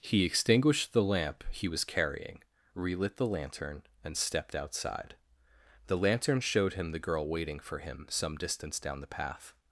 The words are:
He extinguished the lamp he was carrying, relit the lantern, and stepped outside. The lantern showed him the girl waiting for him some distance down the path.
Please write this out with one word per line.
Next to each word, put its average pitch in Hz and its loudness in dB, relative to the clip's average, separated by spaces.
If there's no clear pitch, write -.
He 98 4
extinguished 127 4
the 113 6
lamp 90 0
he - -4
was 82 -2
carrying, - -2
relit 90 -2
the 131 0
lantern, 73 -4
and 82 -6
stepped - -2
outside. - -6
The 92 2
lantern 120 4
showed 98 2
him 82 -2
the 80 -4
girl 78 0
waiting 80 -2
for - -8
him 71 -10
some 78 -2
distance - -6
down 69 -6
the 71 -12
path. - -8